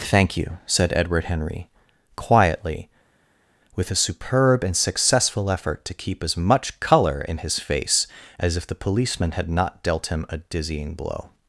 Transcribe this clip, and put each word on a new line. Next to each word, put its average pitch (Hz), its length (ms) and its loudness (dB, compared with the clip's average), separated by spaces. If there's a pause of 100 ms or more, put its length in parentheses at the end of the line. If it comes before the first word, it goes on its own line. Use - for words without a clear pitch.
"Thank 98 340 2
you," 82 300 -4
said 87 280 2
Edward 85 320 0
Henry, 82 440 -4 (460)
quietly, 90 760 2 (840)
with 92 140 -2
a 98 60 -2
superb 127 680 2
and 92 140 -2
successful - 720 0
effort 87 360 -2
to - 100 -8
keep - 280 -8
as 80 140 -4
much 98 420 0
colour 80 440 2
in 80 160 -6
his - 200 -4
face - 480 -2 (300)
as 87 200 0
if 87 100 -6
the 95 80 -6
policeman 101 560 -2
had 85 180 -4
not 87 340 -2
dealt 82 240 -2
him 80 200 -4
a 80 100 -8
dizzying 78 580 -6
blow. - 360 -8 (160)